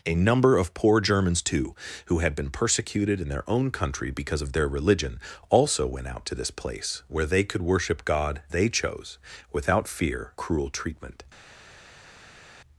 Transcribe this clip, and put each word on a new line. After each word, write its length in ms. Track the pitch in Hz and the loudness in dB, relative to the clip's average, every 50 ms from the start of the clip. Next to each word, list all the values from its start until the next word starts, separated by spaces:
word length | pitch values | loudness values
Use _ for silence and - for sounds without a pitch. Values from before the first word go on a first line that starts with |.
| _ | _
A 100 | 85 82 | 0 2
number 420 | 85 92 110 120 131 127 131 131 | 4 4 4 6 6 6 6 6
of 160 | 92 90 - _ | 6 2 0 _
poor 260 | - - 110 107 110 | 2 4 6 6 6
Germans, 420 | 101 104 104 98 98 90 85 - | 4 4 4 4 4 4 2 0
too, 340 | - - 92 71 64 - - - - - - - - | 0 0 0 0 -2 -2 -6 -14 -14 -14 -14 -14 -2
who 140 | - 90 82 | -2 0 0
had 160 | 85 78 76 | 2 0 -2
been 140 | 78 71 69 | -2 -6 -6
persecuted 720 | - - 117 113 - - - - - 107 101 104 101 95 | -2 -2 0 0 0 -2 -2 -2 -2 0 0 0 0 -2
in 80 | 85 71 | -2 -4
their 180 | 69 64 - - | -4 -6 -2 0
own 220 | 104 123 135 131 | 0 0 0 -2
country 400 | - - - 69 67 - 60 67 | -2 -2 -4 -4 -2 -4 -6 -6
because 300 | 65 73 71 - 80 73 | -6 -6 -4 -4 -4 -4
of 120 | 73 69 64 | -4 -2 0
their 140 | 80 76 | 0 0
religion, 520 | 69 69 69 71 98 101 - 69 65 60 - - - - - - _ | 0 -2 0 4 4 4 4 2 -6 -8 -10 -14 -16 -18 -18 0 _
also 360 | - 117 147 147 - - 67 | 4 4 6 4 0 -2 -2
went 220 | 64 64 65 62 | -2 -4 -6 -8
out 180 | 64 62 55 - | -8 -10 -10 -8
to 100 | - 62 | -8 -8
this 160 | 62 62 - | -6 -6 -8
place 520 | - - - 69 57 - - - - - - | -8 -6 -8 -8 -8 -6 -8 -8 -8 -10 -12
where 180 | _ - 80 80 | _ -2 -2 0
they 180 | 73 92 95 101 | 2 2 2 2
could 180 | - - 107 | 0 -2 -4
worship 420 | 87 85 92 95 - - 85 - - | 0 2 2 2 2 0 -4 -2 0
God 380 | - 78 76 76 73 73 69 - - | -2 0 0 0 -2 -4 -8 -10 -4
they 200 | - 85 101 113 | 0 0 0 2
chose, 480 | - - - - - - - - - _ _ - - - - _ | 0 -2 -2 -2 -6 -8 -14 -16 -20 _ _ -20 -20 -20 -16 _
without 360 | - 71 - - 90 104 - | -6 -4 0 2 2 2 0
fear 460 | - - - 87 73 64 58 52 - _ | -4 -6 -4 -4 -2 -2 -6 -10 -14 _
cruel 340 | - - - 85 76 69 67 | -12 -4 -2 -2 -2 -2 -4
treatment. 540 | - - - 80 69 - - 67 - - - - - - - - - - - - - - - - - - - - - - - - - - - - - - - _ _ | -6 -8 -8 -8 -8 -8 -14 -16 -16 -18 -20 -20 -20 -20 -20 -20 -20 -20 -20 -20 -20 -20 -20 -20 -20 -20 -20 -20 -20 -20 -20 -20 -20 -20 -20 -20 -20 -20 -20 _ _